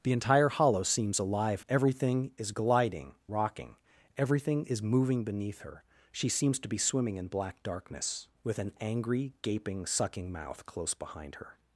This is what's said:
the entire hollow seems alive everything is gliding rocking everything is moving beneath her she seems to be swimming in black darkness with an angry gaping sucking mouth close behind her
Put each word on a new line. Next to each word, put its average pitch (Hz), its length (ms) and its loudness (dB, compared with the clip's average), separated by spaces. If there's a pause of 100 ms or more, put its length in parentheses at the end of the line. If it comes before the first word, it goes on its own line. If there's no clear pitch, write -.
the 127 100 2
entire 135 360 6
hollow 127 320 4
seems 104 380 0
alive 104 500 0
everything 131 680 2
is 107 140 -6
gliding 107 680 2 (140)
rocking 104 460 -4 (400)
everything 143 480 2
is 110 180 -2
moving 123 400 2
beneath 101 400 -4
her 76 220 -14 (300)
she 127 160 -2
seems 139 300 2
to - 80 -10
be 107 100 -2
swimming 117 400 0
in 90 100 -6
black 95 340 -4
darkness - 680 -8 (120)
with 113 160 -2
an 101 220 -4
angry 120 640 -2
gaping 104 440 -4
sucking 92 460 -2
mouth 76 340 -10
close 85 280 -6
behind 76 420 -12
her - 220 -16 (180)